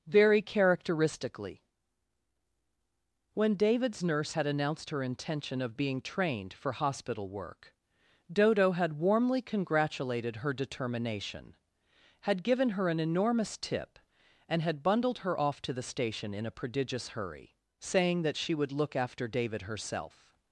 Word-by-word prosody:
Very 210 +4 +8
characteristically 180 -6 +1 1.7
when 215 0 +3
David's 215 0 +2
nurse 150 -3 0
had 155 -2 -1
announced 145 +1 -1
her 145 -3 -3
intention 130 +1 -4
of 120 -4 -4
being 135 -1 -1
trained 125 - -2
for 140 - -4
hospital 120 -6 -3
work, 100 +1 -12 0.6
Dodo 205 -1 +6
had 170 -4 0
warmly 230 +9 +4
congratulated 155 - -1
her 145 +4 -2
determination, 120 -6 -5 0.7
had 200 -3 0
given 255 +4 +3
her 195 -3 0
an 165 -1 +1
enormous 195 +7 +1
tip, - - -5 0.5
and 165 +1 +1
had 160 -4 -2
bundled 240 - +3
her 180 -2 -2
off 145 -4 0
to 145 - -4
the 125 - -5
station 115 -3 -4
in 105 +3 -5
a - - -5
prodigious 125 -1 -4
hurry, 95 -8 -9 0.3
saying 175 -2 +2
that 150 -3 0
she 170 - 0
would 145 -3 -1
look 145 0 -1
after 125 -1 -2
David 115 -2 -2
herself. 95 - -8
150 Hz, 135 wpm, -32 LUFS, 125-185 Hz, 1.7 s, Very